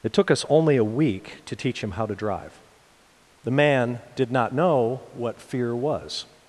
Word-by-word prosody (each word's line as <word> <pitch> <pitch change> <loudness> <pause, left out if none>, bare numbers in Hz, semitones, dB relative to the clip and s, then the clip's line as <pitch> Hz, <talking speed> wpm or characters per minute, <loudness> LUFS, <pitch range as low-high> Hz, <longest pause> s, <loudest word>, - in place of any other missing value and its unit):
It - - -4
took 200 -5 +4
us 145 - +3
only 150 -1 +6
a 115 - +5
week 110 -2 -2
to - - -8
teach 125 -3 -4
him 110 - -4
how 110 +3 -3
to 105 -1 -5
drive. 100 -2 -7 0.8
The 115 - -4
man 130 -4 +3
did 130 -2 -1
not 125 -1 +1
know 130 -7 +2
what 120 -2 -6
fear 120 -3 -4
was. 145 +5 -4
125 Hz, 185 wpm, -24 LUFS, 115-145 Hz, 0.8 s, only